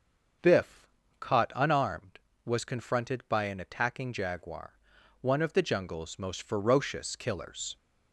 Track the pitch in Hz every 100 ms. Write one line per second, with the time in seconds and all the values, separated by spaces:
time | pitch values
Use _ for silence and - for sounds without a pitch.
0 | _ _ _ _ 170 156 - - _ _
1 | _ _ - 123 110 - 147 143 120 82
2 | 95 - _ _ - 117 - 123 - 123
3 | 117 127 - 110 101 98 85 - 120 -
4 | 127 113 92 87 85 80 80 _ _ _
5 | _ _ 123 143 160 196 175 104 90 82
6 | 82 - 95 90 - 107 101 135 - -
7 | - - - 90 - - - - _ _
8 | _